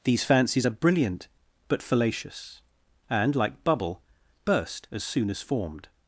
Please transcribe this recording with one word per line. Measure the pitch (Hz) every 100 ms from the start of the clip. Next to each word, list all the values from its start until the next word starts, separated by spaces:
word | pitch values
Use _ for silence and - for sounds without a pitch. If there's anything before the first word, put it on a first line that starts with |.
These | - 120
fancies | - 135 123 135
are | 120
brilliant, | 110 165 180 113 87 - _ _ _ _
but | 143
fallacious, | - 123 117 - - - - - _ _ _ _ _
and, | 110 117
like | 139 107 -
bubble, | - 147 90 92 _ _ _ _
burst | - 170 82 - -
as | 110
soon | - 135 104
as | 98
formed." | - 131 85 78 - _